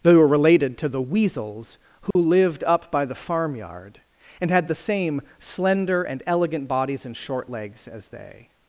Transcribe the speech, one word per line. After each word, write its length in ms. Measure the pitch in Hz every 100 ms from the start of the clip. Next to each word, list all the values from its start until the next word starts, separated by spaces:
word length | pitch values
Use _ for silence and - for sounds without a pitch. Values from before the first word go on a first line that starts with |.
They 120 | 170
were 120 | 170 151
related 500 | 147 156 170 135 120
to 100 | 151
the 120 | 131
Weasels 760 | 127 202 208 135 107 104 117 - _ _
who 180 | - 180
lived 440 | 165 180 185 147
up 280 | 160 170 -
by 140 | 147
the 100 | 139
farmyard, 840 | 120 - 165 160 127 90 87 98 - _ _ - -
and 100 | 175
had 180 | 180 165
the 80 |
same 460 | 156 - 202 175 143 - -
slender 640 | - - 185 196 185 180
and 220 | 175 131
elegant 420 | - 175 170 151 135
bodies 380 | 131 135 135
and 100 | 127
short 360 | 113 - 131 123
legs 380 | 120 104 110 -
as 200 | 110 -
they. 420 | 107 101 104 110 _